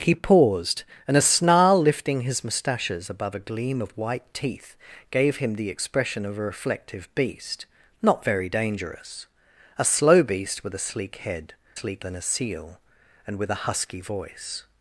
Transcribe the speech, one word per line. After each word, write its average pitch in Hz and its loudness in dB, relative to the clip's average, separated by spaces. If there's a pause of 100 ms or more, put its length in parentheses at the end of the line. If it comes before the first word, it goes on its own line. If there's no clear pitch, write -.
He 170 4
paused, 110 4 (240)
and 139 2
a 143 8
snarl 180 6
lifting 147 2
his 123 -4
moustaches 110 -4
above 101 -6
a 98 -6
gleam 117 -6
of - -8
white 113 -6
teeth - -8 (360)
gave 135 2
him 113 -2
the 104 -4
expression - -4
of 101 -8
a 107 -4
reflective 101 -6
beast, - -4 (340)
not - 2
very 95 0
dangerous, 104 -6 (500)
a 131 0
slow 160 6
beast 98 -4
with 101 -8
a - -8
sleek - -8
head, 82 -8 (200)
sleek 98 -8
than 92 -8
a 90 -10
seal, 85 -6 (480)
and 104 -6
with 101 -2
a 98 -4
husky - -6
voice. - -10 (160)